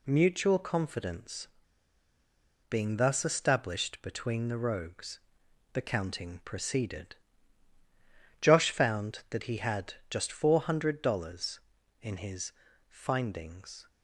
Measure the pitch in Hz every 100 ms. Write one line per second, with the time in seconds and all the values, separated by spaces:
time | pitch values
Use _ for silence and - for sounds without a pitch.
0 | - 143 180 180 196 185 185 170 156 -
1 | 95 85 127 - - _ _ _ _ _
2 | _ _ _ _ _ _ _ 113 107 107
3 | 131 139 156 - - 127 - 87 - -
4 | - - 123 117 117 117 120 101 82 85
5 | - - _ _ _ _ _ - - 113
6 | 95 - 87 90 - 95 - 135 110 78
7 | 85 - _ _ _ _ _ - _ _
8 | - - - _ 151 160 - - 123 107
9 | 104 - - 113 - 110 117 104 92 -
10 | - 107 - - 151 160 156 160 156 147
11 | 135 101 80 85 - - _ _ _ _
12 | 113 95 101 92 - _ _ _ _ -
13 | - 131 120 87 80 87 - - - _